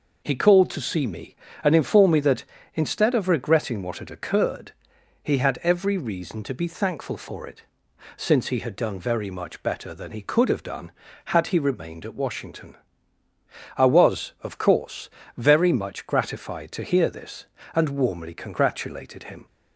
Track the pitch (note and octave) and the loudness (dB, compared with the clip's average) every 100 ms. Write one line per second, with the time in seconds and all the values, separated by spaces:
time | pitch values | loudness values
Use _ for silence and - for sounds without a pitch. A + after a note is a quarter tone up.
0 | _ _ - C3 G#3 F#3+ F3+ - - E3 | _ _ -6 2 6 6 6 -2 -4 -2
1 | B2+ F2 - _ - - D3+ D#3+ C#3 G#3+ | -2 -6 -12 _ -20 0 4 4 6 6
2 | F#3+ D#3+ C#3+ B2+ - - - - D#3 - | 6 6 4 0 -4 -20 -8 -4 -4 0
3 | A3 B3 F3+ D#3+ D3 D#3 - G#2+ F2+ - | 0 2 0 0 4 2 2 -4 -4 -8
4 | D#2 E2 - G#3 C#3+ - - _ _ _ | -12 -10 -2 0 0 -2 -14 _ _ _
5 | _ _ - C#3 C#3 B2+ E3+ F3 G3 G3 | _ _ -2 2 2 2 0 0 0 -2
6 | B2 F#2 F2+ A2 A2 C3+ E3+ - F#3+ E3 | -2 -6 -6 -8 -6 -4 -6 -2 -2 -2
7 | - G#2 - F2+ C#2+ - _ _ _ _ | -8 -8 -8 -8 -10 -14 _ _ _ _
8 | - - - C#3+ - A#2+ A#2 G2 A2 G2 | -20 -12 2 2 2 -4 -4 -6 -6 -4
9 | A#2+ A#2 G2+ F#2 E2+ - A2+ F2+ F2+ E2 | -2 -2 -2 -6 -8 -6 -4 -4 -10 -12
10 | F2 A2 - - B3 A#2 - C#2+ - _ | -10 -10 -2 2 2 0 -4 -10 -10 _
11 | - - - E3+ E3 E3+ C#3 A2 E2 D#2+ | -20 -20 0 0 2 0 0 -2 -10 -10
12 | G#2+ C3 C3 - E2+ - - - _ _ | -12 -6 -6 -6 -12 -14 -18 -20 _ _
13 | _ _ _ _ _ - - - C3 D3+ | _ _ _ _ _ -20 -12 2 6 8
14 | D3 F#2+ - _ G#2 - - E3+ - - | 6 4 -10 _ -12 0 2 2 0 -14
15 | - - - - A#2+ D#3 F3+ B2+ G2 - | -16 -20 -16 0 4 4 4 2 -2 -8
16 | - C3+ B2 G#2+ - E2+ D2+ - G#2 F3+ | -2 -2 -2 -8 -8 -10 -8 -10 0 2
17 | D#3+ - - - - _ - - D#3 C#3 | 2 -4 -16 -18 -20 _ -4 -2 -2 0
18 | B2 F2 E2 E2+ G#2 F#2 C#3 - - C#2+ | 0 -2 -10 -10 -10 0 0 0 -10 -10
19 | C2+ - - G2 - _ _ | -12 -16 -14 -16 -18 _ _